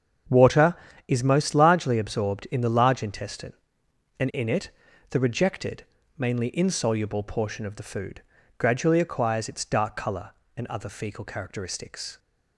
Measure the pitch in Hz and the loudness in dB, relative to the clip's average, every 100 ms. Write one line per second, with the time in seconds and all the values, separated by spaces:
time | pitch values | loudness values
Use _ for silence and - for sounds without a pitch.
0 | _ _ - 127 127 160 160 - - - | _ _ 2 6 8 8 4 2 -18 -20
1 | - 131 131 139 - 147 160 180 135 117 | -2 0 4 2 2 4 6 6 2 0
2 | 104 - 101 101 - 131 120 117 127 127 | 0 -2 -2 -4 -4 -2 2 4 4 2
3 | 107 - 113 - - _ _ _ _ _ | -4 -8 -12 -12 -14 _ _ _ _ _
4 | _ - 131 - 113 175 - _ _ _ | _ -6 -4 -2 -2 -2 -4 _ _ _
5 | _ 135 123 110 185 - - - - _ | _ 0 0 2 0 0 -10 -10 -18 _
6 | _ - 127 123 117 165 185 - 117 110 | _ -6 -2 0 -2 0 0 0 0 0
7 | 104 104 104 - 107 - 104 104 - 110 | -2 -4 -4 -4 -4 -6 -10 -10 -10 -10
8 | 95 - _ _ _ _ 117 127 165 165 | -10 -14 _ _ _ _ 0 2 2 2
9 | 170 - 117 113 110 - - 117 104 - | 0 -2 -2 -2 -6 -10 -2 0 0 -4
10 | - 92 90 _ _ - 123 113 101 - | -6 -6 -10 _ _ -12 -10 -8 -10 -10
11 | 107 - 101 110 92 - 92 - - - | -10 -10 -12 -10 -10 -10 -10 -10 -12 -14
12 | - - _ _ _ | -14 -16 _ _ _